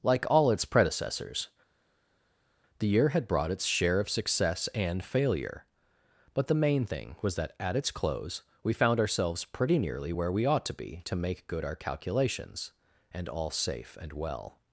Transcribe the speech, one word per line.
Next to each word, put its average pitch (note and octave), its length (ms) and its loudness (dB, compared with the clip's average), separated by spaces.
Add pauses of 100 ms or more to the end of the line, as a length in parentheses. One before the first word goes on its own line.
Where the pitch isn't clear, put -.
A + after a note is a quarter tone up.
Like B2+ 280 2
all D3 180 8
its G#2+ 160 2
predecessors, - 840 0 (1300)
the G#2+ 100 0
year A2+ 200 6
had C#3 180 0
brought D#2 240 2
its F#2+ 140 -2
share F#2 360 2
of G2+ 80 -2
success - 680 -2
and F2+ 280 -2
failure; A2+ 640 -2 (680)
but C3+ 120 0
the D#3 160 2
main C#3+ 220 2
thing C2 380 -6
was G2 140 0
that D#2+ 220 -4
at F#2+ 160 -2
its C#3+ 160 -2
close C#2+ 520 -4 (200)
we A2 120 2
found A#2 260 4
ourselves F2+ 460 0
pretty D#3 320 0
nearly D2 340 -2
where E2+ 220 0
we A2 120 0
ought C#3+ 200 0
to - 80 -6
be - 320 -10
to - 100 -4
make F2 320 -4
good E2 160 -4
our D2+ 140 -4
calculations - 960 -4 (400)
and F2 160 -6
all D#2 200 -4
safe - 520 -6
and D#2 100 -10
well. C#2 480 -8 (140)